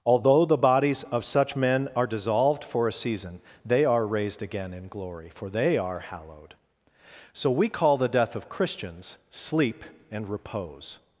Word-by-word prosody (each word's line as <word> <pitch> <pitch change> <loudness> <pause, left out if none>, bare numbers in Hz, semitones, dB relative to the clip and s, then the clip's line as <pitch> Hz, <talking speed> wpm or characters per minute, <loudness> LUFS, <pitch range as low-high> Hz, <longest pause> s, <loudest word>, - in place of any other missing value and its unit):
Although 135 +6 +6
the 160 -2 +4
bodies 135 0 +3
of 120 -1 -1
such 140 +4 +1
men 130 0 +2
are 120 +1 +2
dissolved 115 +7 +1
for 115 -4 -1
a 110 - -2
season, 95 -7 -5 0.2
they 125 +6 +3
are 120 -4 +2
raised 105 0 -3
again 100 -3 -7
in 90 +1 -13
glory, 90 -4 -11
for 100 - -11
they 115 - +1
are 90 -1 -4
hallowed. 80 -3 -15 0.8
So 140 - 0
we 200 - +2
call 150 -9 +3
the 130 -2 +1
death 120 -3 +1
of - - -9
Christians 90 +1 -5
sleep 150 -8 -1 0.3
and 105 0 -8
repose. 105 +1 -9
115 Hz, 165 wpm, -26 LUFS, 100-135 Hz, 0.8 s, Although